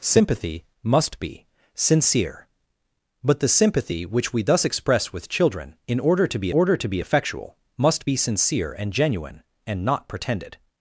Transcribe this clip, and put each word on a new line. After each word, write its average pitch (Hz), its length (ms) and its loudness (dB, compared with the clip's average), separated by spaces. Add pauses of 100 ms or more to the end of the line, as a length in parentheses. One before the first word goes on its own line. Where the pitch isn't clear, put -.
Sympathy 95 600 2 (160)
must 131 380 2
be - 260 -10 (300)
Sincere. - 720 2 (760)
But 139 160 2
the 170 80 0
sympathy 131 560 2
which 107 300 -2
we 120 80 0
thus 143 240 2
express - 480 0
with 87 160 -10
children, 95 460 -2 (120)
in 120 120 -2
order 175 260 2
to 117 140 -4
be 92 100 -2
order 175 260 2
to - 140 -4
be 92 100 -2
effectual, - 580 -2 (220)
must 147 300 2
be 139 100 0
sincere 104 560 -2
and 101 220 -6
genuine, 92 500 -2 (220)
and 98 180 -4
not 127 240 -2
pretended. - 500 -6 (240)